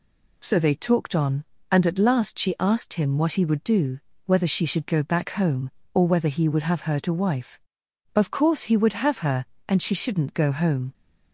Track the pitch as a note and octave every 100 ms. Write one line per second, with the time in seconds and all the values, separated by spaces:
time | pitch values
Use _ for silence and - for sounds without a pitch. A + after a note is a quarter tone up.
0 | _ _ _ _ - F3+ D#3 C#3+ - A#3+
1 | - E3 C#3 C#3 - - - F#3 E3+ F#3
2 | A3 B3+ G#3+ - G3 F3 F#3+ A3+ - -
3 | C#3+ C#3 D#3+ - E3 D3+ - G#3+ C3+ C3
4 | _ - - F#3 E3+ - D#3 E3 - D#3+
5 | D3 E3+ - - F#3 C3 C3 - - F#3+
6 | F3 F3 D3+ C3+ D#3+ D3+ D3+ F3 D#3 D3
7 | F3 E3+ G3 C3 - - _ _ _ _
8 | _ - G#3 - D#4 D#4 - A3+ A3 -
9 | C#4 - D3+ C3 - - - F#3+ - G3
10 | - F#3 C3+ - D3 C#3 E3+ C3+ B2+ _
11 | _ _ _